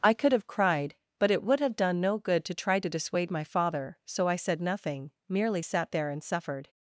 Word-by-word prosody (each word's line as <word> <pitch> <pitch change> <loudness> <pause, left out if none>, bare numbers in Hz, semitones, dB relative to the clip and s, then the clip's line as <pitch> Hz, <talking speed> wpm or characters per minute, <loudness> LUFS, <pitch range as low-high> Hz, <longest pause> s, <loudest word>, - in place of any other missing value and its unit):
I 210 +2 +9
could 280 +6 +3
have 240 -6 +3
cried 160 -8 +2 0.3
but 200 - +6
it 200 - +3
would 270 +7 +4
have 275 -5 +1
done 180 -3 +1
no 195 +3 +2
good 180 -6 +1
to 180 - -6
try 190 +2 +2
to 185 - -3
dissuade 170 +2 -1
my 160 -4 -3
father, 155 -3 -2
so 185 -2 0
I 175 - +3
said 175 -1 -1
nothing, 155 -6 -4 0.2
merely 200 -1 +1
sat 165 0 -2
there 150 -3 -1
and 145 +1 -7
suffered. 145 -5 -5
180 Hz, 225 wpm, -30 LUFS, 160-200 Hz, 0.3 s, I